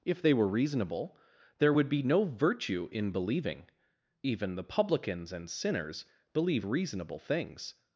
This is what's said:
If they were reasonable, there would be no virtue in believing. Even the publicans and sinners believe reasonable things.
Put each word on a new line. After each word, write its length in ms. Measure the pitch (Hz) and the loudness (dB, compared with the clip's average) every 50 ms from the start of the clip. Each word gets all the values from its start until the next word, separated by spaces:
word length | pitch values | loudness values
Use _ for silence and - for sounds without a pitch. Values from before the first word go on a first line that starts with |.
| _ | _
If 180 | 185 175 175 | -2 -4 4
they 120 | - 156 143 | 4 6 6
were 140 | 117 107 | 6 6
reasonable, 680 | 95 98 117 135 151 143 127 98 80 85 90 135 190 _ _ _ _ _ _ - _ _ _ | 4 4 2 0 2 0 -2 -2 -2 -2 -6 -6 -8 _ _ _ _ _ _ -20 _ _ _
there 140 | 147 147 | 4 6
would 180 | 147 147 143 135 | 6 4 4 4
be 120 | 147 143 | 2 0
no 220 | 135 127 151 196 220 | 2 4 4 4 2
virtue 640 | 175 123 101 139 175 240 233 - - 95 87 87 - | 0 0 2 2 2 2 0 -4 -2 -2 -2 -2 -4
in 200 | - 110 104 101 | -4 -2 -2 0
believing. 560 | 92 95 90 98 127 180 143 85 73 69 - _ _ _ _ _ _ _ _ _ _ _ - | 0 -2 0 0 -2 -2 -2 -4 -6 -8 -14 _ _ _ _ _ _ _ _ _ _ _ -4
Even 320 | 135 117 98 104 92 90 | -4 -2 -2 -2 -4 -4
the 80 | 90 92 | -6 -8
publicans 680 | - - - 208 202 165 147 - 110 92 87 82 82 | -4 0 0 2 2 0 0 0 -4 -6 -6 -6 -8
and 180 | 92 85 85 85 | -10 -10 -10 -10
sinners 560 | - - - 202 190 95 78 78 78 - - _ _ _ _ _ | -10 -6 -4 -2 -2 -2 -4 -6 -10 -12 -14 _ _ _ _ _
believe 340 | _ 156 170 180 160 117 95 | _ -2 0 2 0 0 0
reasonable 560 | 98 117 175 190 151 - 92 85 73 73 78 | 0 0 0 -2 -2 -4 -8 -6 -8 -10 -12
things. 640 | - - 143 170 120 - 76 76 - - - _ _ _ _ | -4 -4 -2 -2 -2 -6 -10 -14 -14 -14 -16 _ _ _ _